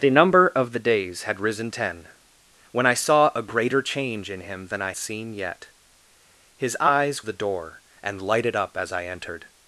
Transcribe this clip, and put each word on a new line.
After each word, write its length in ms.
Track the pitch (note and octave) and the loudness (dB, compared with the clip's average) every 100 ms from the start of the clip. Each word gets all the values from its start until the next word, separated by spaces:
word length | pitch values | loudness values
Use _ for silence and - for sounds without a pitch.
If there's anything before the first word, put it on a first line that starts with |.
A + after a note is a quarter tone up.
The 80 | C#3 | 6
number 380 | C3+ F3+ F#3 F#3 | 6 8 6 6
of 240 | C3+ A#2+ | 2 -2
the 80 | A#2 | 0
days 440 | A2+ A2 F#2 F2+ | 2 2 0 -8
had 160 | - G2 | -6 -2
risen 300 | G#2+ G#2 A2+ | -2 -2 -8
ten, 400 | A#2+ G#2 E2+ E2 - _ _ _ _ _ | -4 -6 -6 -18 -20 _ _ _ _ _
when 140 | A#2+ B2+ | 2 2
I 60 | |
saw 380 | A#2+ - D3+ D3+ | 2 4 6 6
a 80 | A#2 | 2
greater 380 | A2 A2+ A#2+ C3+ | -4 -2 2 0
change 500 | C3+ C#3+ C3+ A2 F#2+ | -2 -6 -6 -8 -8
in 120 | F#2+ | -12
him 240 | F2+ F#2 F#2+ | -10 -12 -8
than 160 | G#2 | -6
I 100 | F#2+ F#2 | -6 -6
seen 380 | - A2 A2+ | -8 -8 -10
yet. 340 | G#2 F2+ - - _ _ _ _ _ _ _ _ _ | -8 -8 -8 -18 _ _ _ _ _ _ _ _ _
His 180 | B2+ - | -6 0
eyes 420 | D#3 C#3+ C#3+ C#3 | 2 2 0 -2
the 120 | A2 | -8
door, 500 | G#2 G#2 F#2 D#2+ - _ _ | -6 -4 -4 -8 -18 _ _
and 180 | G2+ G2 | -10 -6
lighted 360 | F#2+ A2+ A#2 G#2 | 0 0 0 -2
up 200 | F#2+ F#2 | -4 -4
as 140 | F2+ | -6
I 140 | F#2 | -6
entered. 420 | F2+ F2+ - E2+ - _ | -6 -10 -10 -12 -14 _